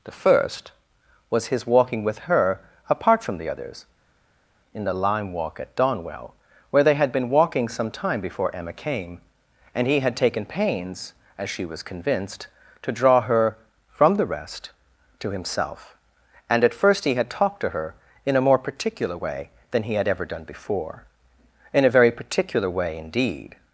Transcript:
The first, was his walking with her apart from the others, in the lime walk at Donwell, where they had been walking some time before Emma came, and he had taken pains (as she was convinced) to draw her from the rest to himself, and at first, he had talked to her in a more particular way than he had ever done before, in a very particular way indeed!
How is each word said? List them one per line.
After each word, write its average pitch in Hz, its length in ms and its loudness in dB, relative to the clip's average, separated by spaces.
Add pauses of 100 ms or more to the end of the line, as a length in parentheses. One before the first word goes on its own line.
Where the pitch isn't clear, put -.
The - 80 -16
first, - 600 2 (580)
was 113 180 0
his 123 200 -2
walking 123 360 4
with 104 160 -2
her 101 420 2 (280)
apart 220 340 2
from 101 140 -6
the 80 120 -6
others, - 360 -10 (880)
in 107 100 -8
the 95 100 -2
lime 98 380 -2
walk 80 280 -6
at - 160 -10
Donwell, 85 580 -2 (360)
where 143 140 4
they 147 100 6
had 143 180 2
been 127 180 -2
walking 143 380 2
some 113 220 -4
time 160 300 -6
before 92 340 -4
Emma 85 180 -8
came, 90 480 -8 (540)
and 123 120 0
he 143 140 2
had 131 160 0
taken 113 280 0
pains 98 680 -6 (260)
(as 98 100 -6
she - 160 -6
was 80 200 -10
convinced) 95 640 -6 (340)
to - 80 -4
draw 127 300 4
her 113 360 2 (340)
from 170 260 4
the 196 100 0
rest 76 460 -10 (480)
to 107 100 -4
himself, 87 680 -6 (540)
and 117 140 4
at 117 100 4
first, 202 300 2
he 135 100 2
had 123 160 -2
talked 196 300 -2
to 98 100 -2
her 80 240 -6 (300)
in 139 100 0
a 131 100 4
more 131 140 6
particular 131 580 -6
way 78 360 -6 (200)
than 113 120 0
he 110 100 -6
had 101 160 0
ever 90 160 -2
done 82 200 -10
before, 76 600 -8 (680)
in 139 100 4
a 120 80 6
very 120 180 8
particular 117 600 -2
way 87 260 -4
indeed! 82 600 -4 (160)